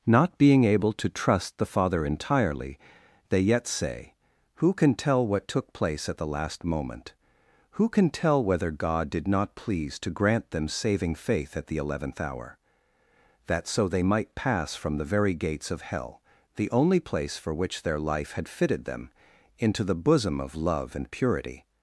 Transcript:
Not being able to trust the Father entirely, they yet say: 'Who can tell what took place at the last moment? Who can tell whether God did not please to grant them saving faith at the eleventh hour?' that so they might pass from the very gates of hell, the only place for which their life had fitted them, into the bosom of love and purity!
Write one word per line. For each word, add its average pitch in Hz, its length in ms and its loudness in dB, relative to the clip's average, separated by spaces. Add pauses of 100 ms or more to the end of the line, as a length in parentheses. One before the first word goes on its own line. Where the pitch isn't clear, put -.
Not 123 340 6
being 139 240 8
able 107 300 4
to - 160 -4
trust - 500 0
the 107 60 0
Father 92 380 0
entirely, 76 760 -2 (500)
they 95 120 2
yet 113 260 2
say: - 480 -8 (400)
'Who 175 180 2
can 147 220 4
tell 127 300 0
what 101 220 -2
took - 260 -6
place 80 360 -4
at 80 80 -6
the 80 100 -6
last 76 380 -6
moment? 69 480 -4 (600)
Who 226 180 0
can 190 200 4
tell 147 320 2
whether 90 280 0
God 80 400 -2
did 82 180 -2
not 98 280 0
please 78 440 -4
to 101 100 -6
grant 104 420 0
them 78 180 -2
saving 95 460 0
faith 82 380 -2
at 78 120 -6
the 78 100 -6
eleventh 71 420 -6
hour?' 65 400 -8 (880)
that 85 220 -2
so 101 220 0
they 90 120 2
might 98 360 0
pass 95 400 -2
from 76 220 -4
the 76 120 -4
very 101 240 2
gates 78 340 -4
of 82 120 -6
hell, 62 400 -8 (340)
the 107 160 -2
only 160 300 4
place 76 360 -4
for - 160 -6
which 87 300 -4
their 78 160 -2
life 76 340 -4
had 85 140 -6
fitted 117 380 -2
them, 64 260 -8 (460)
into 110 260 2
the 92 140 2
bosom 101 420 2
of 67 160 -8
love 80 400 -2
and 69 160 -6
purity! 69 540 -4 (180)